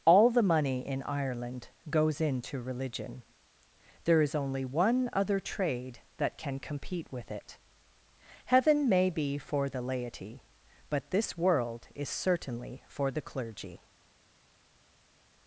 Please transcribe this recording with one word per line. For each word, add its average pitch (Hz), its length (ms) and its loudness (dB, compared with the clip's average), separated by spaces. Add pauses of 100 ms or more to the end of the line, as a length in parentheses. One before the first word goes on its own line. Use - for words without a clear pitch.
All 208 280 8
the 233 100 4
money 151 440 2
in 135 180 -4
Ireland 127 640 -4 (200)
goes 156 320 2
into 135 400 -2
religion. 120 640 -6 (840)
There 160 180 6
is 143 100 0
only 135 320 -2
one 214 480 2
other 196 260 0
trade 127 600 -4 (180)
that - 220 -2
can 135 180 -4
compete 151 560 -6
with 123 160 -8
it. - 300 -10 (840)
Heaven 285 440 4
may 185 220 4
be 143 260 -2
for 139 320 -2
the 127 120 -4
laity, 123 600 -6 (480)
but 143 220 -2
this - 260 -2
world 131 560 0
is 143 160 -6
certainly 123 760 -4
for 139 240 -4
the 139 100 -4
clergy." 113 600 -10 (1700)